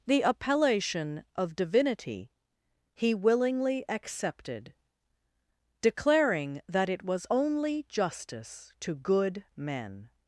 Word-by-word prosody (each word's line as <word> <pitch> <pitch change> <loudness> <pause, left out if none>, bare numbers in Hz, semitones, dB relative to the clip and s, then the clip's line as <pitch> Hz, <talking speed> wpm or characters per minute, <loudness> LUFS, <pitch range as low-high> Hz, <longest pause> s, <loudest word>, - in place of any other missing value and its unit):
The 265 0 +4
appellation 225 - +1
of 180 -3 -3
divinity 185 - 0 0.6
he 230 0 +2
willingly 250 +5 +2
accepted, 215 -1 -6 1.1
declaring 225 - +3
that 190 +1 +1
it 185 0 -3
was 185 -1 -3
only 300 +2 0
justice 155 - -5
to 175 - -4
good 195 +6 0
men. 120 -7 -8
195 Hz, 95 wpm, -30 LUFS, 160-260 Hz, 1.1 s, The